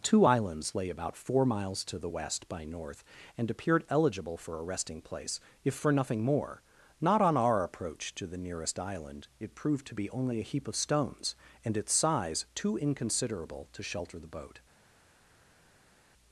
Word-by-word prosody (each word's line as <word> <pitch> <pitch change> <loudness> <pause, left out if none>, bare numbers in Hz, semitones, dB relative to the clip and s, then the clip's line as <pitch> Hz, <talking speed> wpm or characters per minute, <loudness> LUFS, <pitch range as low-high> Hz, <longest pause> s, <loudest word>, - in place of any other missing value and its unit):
Two 220 -2 +8
islands 105 -9 +4
lay 95 -2 -2
about 85 -1 -6
four 130 +2 +3
miles 100 -5 0
to - - -6
the 85 - -6
west 80 -5 -4
by 80 - -8
north, 80 -3 -10 0.4
and 115 -1 -1
appeared 165 +8 +3
eligible 105 - +2
for 80 -1 -9
a - - -6
resting 85 -3 -4
place, - - -5 0.2
if 135 -1 +2
for 150 +2 +3
nothing 130 -5 +2
more; 140 +4 +1 0.4
not 200 +6 +6
on 165 -6 +6
our 115 0 +5
approach - - -7
to - - -6
the 90 +1 -9
nearest 85 -3 -3
island 80 -7 -8
it 110 - -10
proved 145 -2 -1
to 120 - -12
be 100 -1 -4
only 125 -3 -2
a - - -11
heap 145 -1 -3
of - - -5
stones, 150 -6 +1 0.3
and 110 -2 -1
its 105 - +1
size 155 - +4
too 205 +1 0
inconsiderable 120 - -1
to - - -12
shelter - - -6
the - - -16
boat. - - -13
110 Hz, 175 wpm, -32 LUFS, 85-140 Hz, 0.4 s, Two